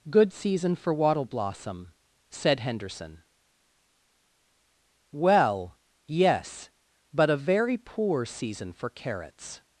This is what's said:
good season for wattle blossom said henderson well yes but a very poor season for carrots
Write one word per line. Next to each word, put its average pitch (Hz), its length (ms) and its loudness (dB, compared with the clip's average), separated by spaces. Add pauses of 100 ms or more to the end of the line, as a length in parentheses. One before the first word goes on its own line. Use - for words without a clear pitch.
good 208 240 6
season 180 420 0
for 170 180 -2
wattle 151 320 2
blossom 98 680 -6 (360)
said 143 320 0
henderson 98 640 -10 (1900)
well 147 640 2 (300)
yes 160 640 0 (440)
but 151 160 4
a 147 80 2
very 208 400 0
poor 185 480 -2
season 104 480 -8
for 123 160 -10
carrots - 720 -12 (200)